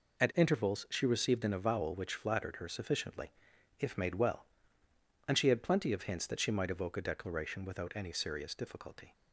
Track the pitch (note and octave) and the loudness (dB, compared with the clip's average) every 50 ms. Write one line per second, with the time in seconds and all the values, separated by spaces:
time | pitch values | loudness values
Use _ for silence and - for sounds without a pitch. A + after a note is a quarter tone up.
0 | _ _ _ _ B2+ - - E3+ E3+ D#3+ D#3+ A#2 G#2 G2 G2+ - - - - - | _ _ _ _ 2 4 6 4 6 6 6 2 2 0 0 -2 -4 -6 -2 2
1 | - B2 A#2+ A2 - - B2 A#2 A2 G#2 G2+ F#2 F#2+ A2+ A#2 G#2+ D#2+ D#2 F2 F#2+ | 4 4 4 4 4 2 2 4 4 0 0 2 2 2 2 2 0 -2 -2 -4
2 | F#2 - - - - G#2+ A2 G#2+ - - - - F2+ - - - A2 - - - | -4 -6 -6 -4 0 0 0 0 0 -4 -8 -8 -10 -8 -8 -8 -2 -2 -2 -2
3 | - - - - - - _ _ _ _ _ _ _ _ _ _ - A#2+ - - | -2 -6 -8 -10 -10 -10 _ _ _ _ _ _ _ _ _ _ -6 -4 -2 -2
4 | F#2 F2+ F2 F#2 A#2+ A2+ - - - _ _ _ _ _ _ _ _ _ _ _ | -2 -2 2 2 2 2 2 -4 -12 _ _ _ _ _ _ _ _ _ _ _
5 | _ _ _ _ _ - C#3 - - C3+ B2 A#2 - - F3+ G3 - C#3 G#2 F#2 | _ _ _ _ _ 0 0 4 6 6 4 4 4 2 2 2 4 0 -2 -2
6 | - - F#2+ E2 - - - - - - G#2+ G2+ F#2+ F2 F#2 F2+ F#2 E2+ - G2+ | -2 -4 -4 -4 -4 -4 -2 -2 0 0 2 2 2 0 0 -2 -2 -4 -4 -4
7 | E2+ F#2 D#2+ - - F#2 E2+ D#2+ D#2 - - F#2+ F#2+ F#2 F#2 - F2 - - G#2+ | -4 -4 -4 -4 -6 -4 -2 -2 -2 -4 -6 -6 -6 -6 -6 -6 -6 -6 -6 -6
8 | G2 F2 E2 - - - D2+ D2+ D2 - - - B2 - - - - - - - | -6 -6 -6 -4 -4 -4 -4 -4 -6 -8 -8 -8 -8 -8 -8 -12 -12 -14 -14 -16
9 | - - _ _ _ _ | -20 -20 _ _ _ _